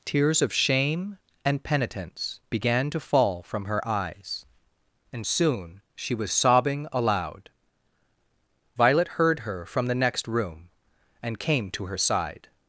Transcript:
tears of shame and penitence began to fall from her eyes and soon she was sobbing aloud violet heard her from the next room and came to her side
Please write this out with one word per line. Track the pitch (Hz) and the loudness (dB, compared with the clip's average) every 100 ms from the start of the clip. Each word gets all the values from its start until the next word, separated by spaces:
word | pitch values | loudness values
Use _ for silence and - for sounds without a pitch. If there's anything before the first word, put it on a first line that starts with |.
tears | - 143 147 160 | -2 2 2 2
of | 127 | 0
shame | - - 135 143 165 196 196 _ _ | 0 2 2 0 -2 -6 -10 _ _
and | 139 143 | -2 -2
penitence | - 147 123 101 82 - - - _ | 0 0 0 -4 -8 -8 -10 -10 _
began | 113 120 120 143 | -2 2 0 0
to | 151 | -4
fall | - 139 110 90 | 2 4 4 0
from | - 107 101 | -6 -6 -2
her | 104 113 | -2 0
eyes | 104 90 98 - - - _ _ _ _ _ _ | -2 -2 -8 -12 -12 -12 _ _ _ _ _ _
and | 123 107 | -8 -4
soon | - 165 117 85 95 _ | 2 2 2 -6 -16 _
she | - - | -14 -6
was | 113 101 | -4 0
sobbing | - 127 123 135 143 147 | 2 6 6 4 -4 -4
aloud | 123 117 98 80 80 - _ _ _ _ _ _ _ _ _ _ _ _ - | 0 2 0 -2 -10 -20 _ _ _ _ _ _ _ _ _ _ _ _ 2
violet | 120 147 175 - | 4 4 0 2
heard | 165 156 | 2 2
her | 107 92 85 | -4 -8 -4
from | 135 123 | -2 0
the | 123 | 2
next | 127 - - | 0 -2 -2
room | 117 95 82 87 _ _ _ _ _ | -2 -2 -8 -20 _ _ _ _ _
and | 120 113 | -8 -4
came | - 143 98 | 0 0 0
to | - 92 | -6 -6
her | 95 | -2
side | - 101 80 - - _ | 0 0 -2 -8 -20 _